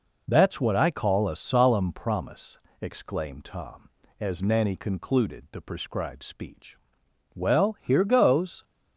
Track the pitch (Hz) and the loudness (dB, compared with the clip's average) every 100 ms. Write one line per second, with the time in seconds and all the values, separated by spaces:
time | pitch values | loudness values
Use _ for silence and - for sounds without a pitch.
0 | _ _ - 120 190 - 120 101 160 - | _ _ 2 4 4 2 0 2 0 0
1 | 107 98 101 80 - 127 127 110 92 - | 0 2 0 -4 -2 4 4 4 0 -2
2 | 117 104 69 - - - _ _ 92 - | -4 -4 -4 -14 -20 -20 _ _ -12 -12
3 | - 92 78 69 - 92 67 - - _ | -8 -6 -6 -10 -12 -10 -10 -16 -20 _
4 | _ _ 104 85 98 113 107 92 104 95 | _ _ -6 -2 0 2 2 -2 -4 -4
5 | - 131 101 64 - - - 85 - 101 | 0 0 0 -4 -14 -16 -10 -10 -6 -6
6 | 78 67 - - 78 - - - _ _ | -6 -10 -18 -14 -14 -14 -20 -20 _ _
7 | _ _ _ - 90 135 208 - - 143 | _ _ _ -4 0 2 0 -4 0 0
8 | 202 254 165 139 180 - _ _ _ | 4 4 4 4 0 -10 _ _ _